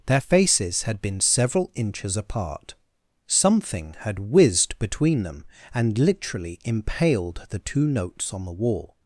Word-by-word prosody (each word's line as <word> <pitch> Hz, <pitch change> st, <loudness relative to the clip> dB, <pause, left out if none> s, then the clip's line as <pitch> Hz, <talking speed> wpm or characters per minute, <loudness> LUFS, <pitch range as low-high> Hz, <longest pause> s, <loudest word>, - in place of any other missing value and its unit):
Their 135 Hz, +1 st, +3 dB
faces 175 Hz, -, +3 dB
had 110 Hz, -3 st, -6 dB
been 95 Hz, -2 st, -6 dB
several 125 Hz, -, +3 dB
inches 105 Hz, -3 st, -5 dB
apart. 105 Hz, -, -8 dB, 0.5 s
Something 190 Hz, -, +2 dB
had 105 Hz, -3 st, -7 dB
whizzed 110 Hz, -, +4 dB
between 150 Hz, +2 st, 0 dB
them 80 Hz, -5 st, -13 dB, 0.3 s
and 115 Hz, -1 st, -1 dB
literally 95 Hz, -, -1 dB
impaled 110 Hz, -, -2 dB
the 105 Hz, -, -7 dB
two 145 Hz, +2 st, -1 dB
notes 110 Hz, -, -4 dB
on 95 Hz, -1 st, -9 dB
the 85 Hz, 0 st, -12 dB
wall. 115 Hz, -5 st, -3 dB
110 Hz, 140 wpm, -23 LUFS, 95-145 Hz, 0.5 s, whizzed